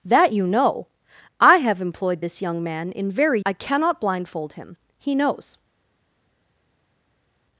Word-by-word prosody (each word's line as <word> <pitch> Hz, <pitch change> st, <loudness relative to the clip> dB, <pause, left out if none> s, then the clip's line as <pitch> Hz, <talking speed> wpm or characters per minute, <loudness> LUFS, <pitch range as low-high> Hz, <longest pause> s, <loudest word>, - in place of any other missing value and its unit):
"That 355 Hz, -7 st, +4 dB
you 195 Hz, -3 st, 0 dB
know. 225 Hz, +9 st, +1 dB, 0.5 s
I -, -, +10 dB
have 215 Hz, -, -1 dB
employed 180 Hz, -1 st, -4 dB
this 170 Hz, +2 st, -9 dB
young 170 Hz, -2 st, -4 dB
man 165 Hz, +2 st, -7 dB
in 195 Hz, +1 st, -6 dB
very. 285 Hz, 0 st, +2 dB
I 195 Hz, -, 0 dB
cannot 290 Hz, -, -1 dB
blindfold 180 Hz, -6 st, -5 dB
him. 180 Hz, -, -18 dB, 0.2 s
He 280 Hz, -1 st, -4 dB
knows." 280 Hz, +1 st, -3 dB
195 Hz, 135 wpm, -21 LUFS, 175-275 Hz, 0.5 s, I